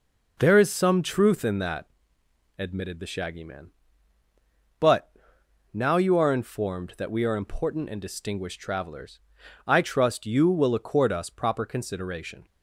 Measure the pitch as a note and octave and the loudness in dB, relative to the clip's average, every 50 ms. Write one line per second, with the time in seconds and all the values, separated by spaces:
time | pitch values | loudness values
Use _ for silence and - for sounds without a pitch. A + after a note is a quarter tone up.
0 | _ _ _ _ _ _ _ _ B2+ D#3+ G3 G#3 G3+ - - - F#3 F3+ F#3 F#3 | _ _ _ _ _ _ _ _ 4 6 8 6 6 4 2 0 2 2 2 2
1 | E3 - - - G3+ G#3+ G3 - - A2+ G2+ G2 F#2 F2 D#2+ C#2+ - _ _ _ | 0 -2 0 4 4 4 4 2 0 -2 0 0 -2 -2 -4 -6 -8 _ _ _
2 | _ _ _ _ _ _ _ _ _ _ _ - G2 F2+ F#2 F#2 F#2 F#2 F2 E2 | _ _ _ _ _ _ _ _ _ _ _ -10 -10 -6 -6 -6 -6 -6 -8 -10
3 | F#2 - - F#2+ F2+ E2+ E2 E2+ D#2+ D#2+ C#2 C#2+ D#2+ E2+ _ _ _ _ _ _ | -12 -10 -8 -8 -8 -8 -8 -12 -14 -14 -14 -16 -18 -20 _ _ _ _ _ _
4 | _ _ _ _ _ _ _ _ _ _ _ _ _ _ _ _ D#3 D#3 C#3 - | _ _ _ _ _ _ _ _ _ _ _ _ _ _ _ _ 4 4 4 4
5 | - _ _ _ _ _ _ _ _ _ _ _ _ _ - G#2 A#2+ C#3 E3 F3+ | 0 _ _ _ _ _ _ _ _ _ _ _ _ _ -6 -2 0 2 2 2
6 | F#3+ F#3 F3+ E3+ D#3+ D3 C3+ B2+ A#2+ - - - G#2+ F#2+ F#2 F2+ F2+ F2 - - | 4 4 4 4 4 4 2 0 -2 -6 -6 -4 -4 -4 -4 -6 -10 -12 -10 -10
7 | G2 - A2 A2+ A#2 A#2 A2 G#2+ G2+ - - - E3 D#3 - D#3 D3+ - G#2+ G#2 | -8 -4 -2 -2 0 0 -2 -2 -4 -6 -6 -4 -4 -4 -4 -4 -8 -6 -8 -10
8 | F#2 F#2 - - - G#2+ G2+ G2 F#2 F2+ - - - - G2 F#2+ F2+ E2 D2+ C2+ | -10 -10 -12 -10 -8 -6 -6 -6 -6 -8 -10 -12 -8 -6 -6 -6 -6 -8 -12 -14
9 | C#2 - - _ _ _ _ _ - - - - _ - C3+ E3 F3 - - C3+ | -16 -16 -20 _ _ _ _ _ -20 -20 -20 -14 _ 2 2 2 2 2 2 2
10 | B2+ A#2+ - - - G#2+ A2 C3+ D#3 F3+ F#3 E3 C#3+ B2+ A#2+ A2 - - - D3 | 2 2 0 -4 -6 0 2 4 4 4 4 4 2 2 2 0 -4 0 2 2
11 | C3+ A2+ F#2+ - A#2 - _ - - A#2 A2+ - A2 - - B2+ A#2+ - G2+ F2+ | 2 2 0 -2 -6 -10 _ -4 -4 -2 -2 -2 -6 -6 -6 -8 -6 -6 -8 -8
12 | F#2 F#2 F2+ E2 - - - - - _ _ _ | -6 -8 -8 -8 -10 -14 -16 -18 -20 _ _ _